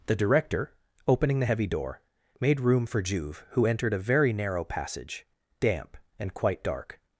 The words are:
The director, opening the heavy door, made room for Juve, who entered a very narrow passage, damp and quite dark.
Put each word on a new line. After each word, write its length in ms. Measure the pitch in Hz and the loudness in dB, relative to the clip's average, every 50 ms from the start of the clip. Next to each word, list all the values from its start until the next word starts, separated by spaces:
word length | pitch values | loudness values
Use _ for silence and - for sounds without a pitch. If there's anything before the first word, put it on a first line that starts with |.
| _ | _
The 80 | - 120 | -2 0
director, 580 | 95 107 101 127 156 151 - - 92 135 - _ _ _ _ _ _ _ | 0 4 4 4 2 2 0 -4 -4 -4 -6 _ _ _ _ _ _ _
opening 340 | - 131 - - 139 139 135 | 2 2 4 4 0 2 0
the 100 | 131 113 | 2 0
heavy 180 | 113 110 107 | 0 0 0
door, 340 | 90 - 78 67 65 65 - _ _ _ _ _ _ _ _ | -2 -2 -4 -4 -6 -10 -12 _ _ _ _ _ _ _ _
made 200 | 123 139 147 135 | 0 0 2 2
room 260 | 123 123 127 123 117 | 4 4 4 4 2
for 160 | - - 113 | 0 -2 -2
Juve, 420 | 92 90 98 87 73 76 76 - - _ | -2 0 -2 -4 -4 -6 -10 -14 -18 _
who 140 | - 127 113 | 0 2 2
entered 280 | 113 117 113 123 113 104 | 2 2 0 0 -2 -2
a 160 | 95 95 110 | -2 0 2
very 220 | 127 151 151 123 | 2 4 4 2
narrow 320 | 107 104 104 101 92 87 82 | 2 -2 -2 -2 -2 -4 -4
passage, 640 | - - - 71 - - 67 60 - - - - _ _ _ _ _ _ _ | -4 -6 -6 -6 -6 -10 -12 -12 -12 -14 -16 -16 _ _ _ _ _ _ _
damp 380 | - 113 95 71 - - - - _ _ _ - | 0 0 0 -2 -6 -14 -18 -20 _ _ _ -8
and 140 | - 98 - | -8 -8 -6
quite 280 | - - 104 92 - - | -2 -2 -2 -2 -2 -4
dark. 360 | 98 71 62 - - - _ _ _ _ | -6 -4 -6 -8 -14 -20 _ _ _ _